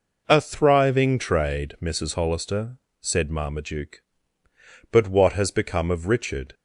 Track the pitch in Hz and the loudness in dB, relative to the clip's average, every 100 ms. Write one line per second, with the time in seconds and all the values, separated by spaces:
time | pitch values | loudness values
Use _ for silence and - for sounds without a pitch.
0 | _ _ - 151 - - 147 143 135 131 | _ _ 2 2 2 2 4 6 4 2
1 | 135 127 - 85 73 71 71 - 85 80 | 2 0 0 0 0 -2 -6 -6 -6 -4
2 | 80 - 82 82 - 101 117 127 _ _ | -6 -2 -2 -2 -4 -6 -6 -14 _ _
3 | - 90 76 78 73 76 73 76 71 - | -4 -2 -2 -4 -4 -8 -8 -8 -10 -16
4 | _ _ _ _ _ _ - - _ 117 | _ _ _ _ _ _ -20 -20 _ 2
5 | 98 95 92 95 98 - - 90 85 87 | 4 4 4 4 -2 -2 -2 -2 -2 -2
6 | 87 120 - 71 65 - | 0 -2 -2 -8 -10 -18